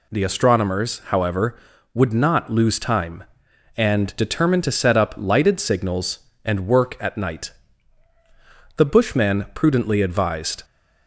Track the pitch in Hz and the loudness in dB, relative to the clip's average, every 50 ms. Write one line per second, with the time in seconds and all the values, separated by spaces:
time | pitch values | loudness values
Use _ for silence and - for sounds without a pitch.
0 | _ _ 107 107 95 92 - - - 127 120 113 104 98 95 98 113 120 - - | _ _ -4 -2 -2 -2 -2 2 4 4 4 4 2 -2 -2 -4 -4 -6 -8 -12
1 | - - - 95 90 87 87 92 104 120 - - - - _ _ _ _ _ 117 | -6 -2 -2 0 0 0 0 -2 -2 -2 -4 -10 -20 -20 _ _ _ _ _ 0
2 | 131 117 110 113 135 160 170 139 - - 113 113 113 110 107 - - - 117 101 | 0 2 2 0 2 2 2 0 -2 0 0 2 2 2 0 -2 -4 -2 -2 -2
3 | 85 82 82 85 - _ _ _ _ _ _ _ _ _ _ - 110 107 104 104 | -2 -6 -12 -16 -20 _ _ _ _ _ _ _ _ _ _ -2 0 0 2 0
4 | 101 95 - - 113 - - - 165 175 185 180 165 139 - - - 123 113 110 | 0 -2 -2 -4 -4 -4 0 0 0 2 2 0 0 -2 -4 0 2 2 4 4
5 | 107 - - - 104 92 101 127 156 196 202 - - - 104 90 - 95 90 92 | 2 0 -4 -8 -2 0 0 2 2 2 0 0 -2 -4 -2 -2 -2 -4 -4 -4
6 | 90 - - - _ _ _ _ _ 113 104 95 90 98 123 127 123 - - - | -4 -6 -10 -12 _ _ _ _ _ -4 -4 -4 0 2 2 2 2 0 -6 -8
7 | 110 101 - 107 101 85 80 76 - - - - _ _ _ _ _ _ _ _ | -8 -6 -6 -4 -6 -6 -6 -10 -14 -16 -18 -20 _ _ _ _ _ _ _ _
8 | _ _ _ _ _ _ - _ _ - - - - - _ - 156 143 - 226 | _ _ _ _ _ _ -20 _ _ -20 -20 -20 -20 -18 _ 2 2 6 6 4
9 | 240 - - 135 107 101 98 101 98 - - - - 156 139 117 113 104 107 104 | 4 4 0 0 2 2 2 -2 -4 -6 -4 2 2 2 2 2 0 0 0 0
10 | 98 92 85 101 92 87 82 80 80 - - - - _ _ _ _ _ _ _ | 0 0 0 -2 -2 -2 -2 -6 -8 -8 -10 -10 -16 _ _ _ _ _ _ _
11 | _ | _